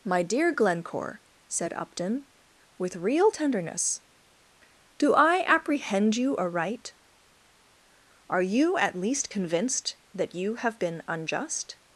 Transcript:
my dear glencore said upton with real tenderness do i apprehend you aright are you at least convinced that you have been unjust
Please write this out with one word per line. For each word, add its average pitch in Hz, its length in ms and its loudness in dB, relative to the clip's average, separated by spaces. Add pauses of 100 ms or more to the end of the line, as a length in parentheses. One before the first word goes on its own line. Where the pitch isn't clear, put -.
my 180 200 2
dear 262 280 2
glencore - 680 0 (260)
said - 260 -4
upton 208 520 -4 (520)
with 180 180 -4
real 269 340 4
tenderness 269 720 -2 (960)
do 294 160 4
i 339 320 4
apprehend 220 720 2
you 254 220 0
aright 175 580 -4 (1300)
are 185 120 0
you 254 360 2
at 190 180 0
least 208 340 -2
convinced 185 720 -2 (180)
that 185 200 -4
you 196 200 -2
have 226 260 -4
been 165 300 -4
unjust 165 680 -6 (200)